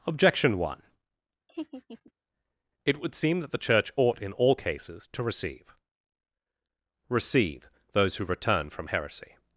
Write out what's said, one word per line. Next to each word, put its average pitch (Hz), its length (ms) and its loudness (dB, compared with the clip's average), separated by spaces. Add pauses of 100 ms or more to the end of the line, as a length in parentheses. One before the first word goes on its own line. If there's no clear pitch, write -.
Objection 156 500 4
one: 80 240 -4 (2000)
It 143 120 2
would 156 160 -6
seem 165 260 0
that 147 120 -6
the - 60 -4
Church - 400 2
ought 120 240 2
in 98 100 -6
all 127 240 4
cases 85 560 -8
to - 100 -8
receive - 540 -6 (1300)
receive 107 600 0 (240)
those 98 240 2
who 101 80 -4
return 87 440 0
from 82 180 -10
heresy. - 520 -8 (180)